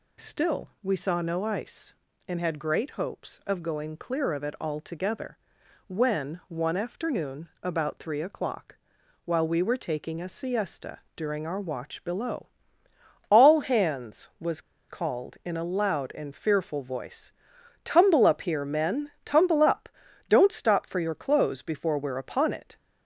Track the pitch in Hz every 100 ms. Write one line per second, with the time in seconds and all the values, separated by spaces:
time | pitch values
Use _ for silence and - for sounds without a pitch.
0 | _ - - - 330 214 - _ 190 190
1 | - 175 165 175 214 190 - - - _
2 | _ _ - 175 170 151 156 160 269 -
3 | 147 - - - - 185 165 151 156 156
4 | - 269 247 143 147 - 156 151 - 165
5 | 196 226 - - _ _ _ _ _ 185
6 | 254 175 135 170 _ 165 160 175 240 -
7 | 320 233 143 135 165 _ 180 160 151 -
8 | 165 147 180 - 165 - - - _ _
9 | _ _ - 165 160 170 185 254 - 156
10 | - 160 180 - 254 240 196 - - -
11 | _ - 151 151 160 190 180 131 120 -
12 | - 180 247 - - _ _ _ _ _
13 | - _ _ 214 277 320 233 247 175 135
14 | 120 - - _ 170 156 _ _ _ -
15 | 165 123 127 - 175 165 170 185 208 156
16 | 135 - 147 - 220 202 - 147 127 127
17 | 90 - - _ _ - - _ - 330
18 | 392 320 196 151 - 151 143 151 160 254
19 | 294 _ - 294 349 302 302 - - _
20 | - _ _ 220 392 - - 202 - 185
21 | 165 160 - 294 147 127 - 156 165 147
22 | 139 127 - 254 294 127 _ - _ _